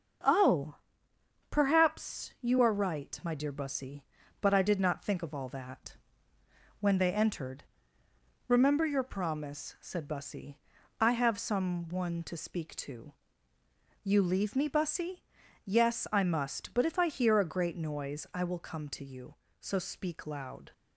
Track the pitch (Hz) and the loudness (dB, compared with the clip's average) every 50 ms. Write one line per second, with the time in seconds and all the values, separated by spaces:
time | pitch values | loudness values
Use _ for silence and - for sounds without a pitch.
0 | _ _ _ _ - - 320 392 403 277 185 143 139 151 - _ _ _ _ _ | _ _ _ _ 0 2 4 6 6 6 4 2 -2 -8 -12 _ _ _ _ _
1 | _ _ _ _ _ _ _ _ _ _ - 302 285 269 311 320 330 311 - - | _ _ _ _ _ _ _ _ _ _ 2 2 2 4 6 6 6 4 2 -4
2 | - - - - - - - _ - 240 247 254 240 233 208 202 202 185 160 147 | -14 -12 -12 -12 -12 -14 -14 _ -2 0 4 4 4 4 4 2 0 0 -2 -4
3 | 139 - - - - 175 160 139 151 147 139 147 139 135 - - 135 131 143 143 | -6 -8 -12 -8 -6 -6 -4 -2 -4 -4 -4 -4 -6 -6 -6 -8 -8 -10 -12 -12
4 | _ _ _ _ - _ _ _ - 196 196 196 185 208 208 185 190 185 165 170 | _ _ _ _ -20 _ _ _ 2 4 4 4 4 4 2 2 2 0 0 0
5 | - - 202 175 - 143 156 139 131 127 143 135 127 131 131 - _ - - - | -2 -2 -2 -2 -2 -6 -6 -6 -6 -6 -6 -8 -8 -8 -12 -12 _ -18 -18 -18
6 | _ _ _ _ _ _ _ _ _ _ _ _ _ _ _ _ - 202 196 180 | _ _ _ _ _ _ _ _ _ _ _ _ _ _ _ _ 2 2 4 4
7 | 185 180 - 208 220 220 - - 143 127 131 139 - _ _ _ _ _ _ _ | 2 2 4 4 2 2 2 -2 -6 -6 -6 -10 -14 _ _ _ _ _ _ _
8 | _ _ _ _ _ _ _ _ _ - 247 240 262 277 285 285 320 302 285 277 | _ _ _ _ _ _ _ _ _ 2 4 4 6 4 4 2 0 0 0 -2
9 | 254 - - 196 185 165 156 151 151 143 143 - - - - _ - - - 175 | -2 -2 -4 -4 -2 -2 -2 -4 -6 -8 -8 -10 -12 -14 -16 _ -16 -6 -6 -6
10 | 147 143 151 143 - - - 135 135 143 143 _ _ _ _ _ _ _ _ _ | -4 -4 -6 -6 -6 -10 -12 -12 -12 -12 -16 _ _ _ _ _ _ _ _ _
11 | 226 233 247 226 247 233 214 196 - - 214 190 185 180 175 175 170 165 175 185 | 2 2 4 4 2 2 2 0 -2 -2 0 0 2 0 0 -2 -4 -4 -4 -2
12 | 180 170 170 170 165 - 175 160 - - - 180 160 - - - - - 127 117 | -2 -2 -2 -4 -4 -6 -8 -10 -10 -6 -6 -6 -6 -6 -10 -12 -10 -10 -10 -10
13 | - 147 _ _ _ _ _ _ _ _ _ _ _ _ _ _ _ _ _ _ | -12 -16 _ _ _ _ _ _ _ _ _ _ _ _ _ _ _ _ _ _
14 | _ 190 202 208 190 175 180 190 208 208 - 262 294 294 - 302 311 - - - | _ 4 4 4 4 4 2 2 2 2 2 0 0 2 2 2 2 2 -2 -4
15 | 339 349 370 - _ _ _ _ - - _ _ _ 190 190 226 233 233 233 - | -4 -6 -6 -10 _ _ _ _ -20 -20 _ _ _ 2 4 4 4 4 2 -2
16 | - - - 202 190 180 170 156 139 135 - - - - - 240 247 320 - - | -6 0 0 2 2 2 2 0 -2 -4 -6 -12 -12 -2 0 2 2 2 2 2
17 | 349 330 - - 247 226 214 214 190 160 - 180 175 175 - 170 160 156 147 147 | 0 0 0 2 2 4 4 4 2 2 0 -2 -2 -2 -2 -4 -4 -4 -4 -4
18 | 143 139 147 147 - - - 175 180 175 180 170 - - - 156 151 143 - - | -4 -4 -6 -8 -10 -8 -4 -4 -2 -2 -2 -6 -6 -8 -8 -8 -6 -8 -8 -10
19 | 139 139 131 127 123 131 - _ _ _ _ _ - - - 185 - - - - | -10 -10 -10 -12 -12 -14 -16 _ _ _ _ _ -8 -2 -2 -2 -2 -4 -10 -6
20 | - 175 165 - - 151 147 143 135 131 123 - 139 - - _ _ _ _ | -6 -6 -6 -6 -8 -8 -6 -6 -8 -10 -12 -14 -16 -20 -20 _ _ _ _